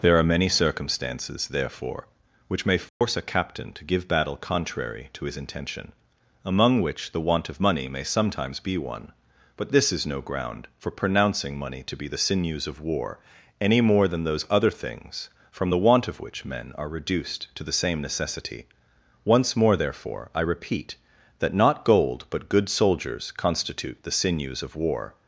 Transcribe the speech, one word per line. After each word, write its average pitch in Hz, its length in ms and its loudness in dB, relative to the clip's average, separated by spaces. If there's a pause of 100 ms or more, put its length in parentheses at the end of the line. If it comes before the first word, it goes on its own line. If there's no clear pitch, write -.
There 85 160 8
are 82 160 6
many 90 160 4
circumstances, 69 960 -2
therefore, 65 600 -6 (400)
which - 180 -4
may 92 140 4
force - 360 -4
a - 60 -2
captain - 520 -4
to - 100 -18
give 90 240 -2
battle 76 280 2
contrary 65 800 -6
to - 120 -10
his 71 120 -6
intention, - 540 -10 (520)
among 107 380 4
which 76 300 -4
the 85 100 -2
want 82 280 0
of 76 100 -12
money 85 280 2
may 65 160 -8
sometimes 80 560 -2
be 92 200 -4
one. 60 320 -8 (460)
But - 140 -6
this 139 200 4
is 80 160 -4
no 69 120 -4
ground 62 480 -8 (120)
for - 100 -6
pronouncing 98 680 0
money 65 280 -8
to - 120 -10
be 71 120 -10
the 71 100 -6
sinews 85 480 0
of 73 160 -10
war, 73 380 -4 (400)
any 107 200 4
more 104 280 6
than 85 160 -2
those 78 260 -2
other 104 220 4
things - 580 -12 (220)
from 92 200 -2
the 90 140 4
want 120 240 6
of - 140 -8
which - 240 -12
men 64 320 -10
are 76 100 -6
reduced 80 680 -4
to 80 100 -12
the - 80 -6
same 85 260 -2
necessity. - 680 -8 (580)
Once 123 320 4
more, 110 180 6
therefore, 67 580 -6
I 85 80 0
repeat 82 540 -4 (440)
that - 140 0
not 117 300 4
gold 73 460 4
but 76 180 -6
good 98 220 2
soldiers 82 680 0
constitute - 680 -4
the 82 60 -8
sinews 73 520 -2
of 69 140 -10
war. 69 380 -2 (120)